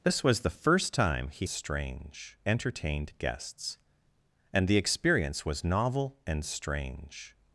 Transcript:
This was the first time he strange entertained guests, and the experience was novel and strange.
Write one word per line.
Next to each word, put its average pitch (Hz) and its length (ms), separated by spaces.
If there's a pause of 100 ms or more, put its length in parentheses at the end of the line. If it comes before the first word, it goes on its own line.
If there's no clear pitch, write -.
This - 200
was 123 160
the - 100
first - 440
time 71 360
he 87 180
strange 69 1000
entertained 76 720
guests, - 580 (760)
and 92 140
the 104 120
experience 95 680
was 73 180
novel 123 540 (100)
and 76 180
strange. 71 920 (180)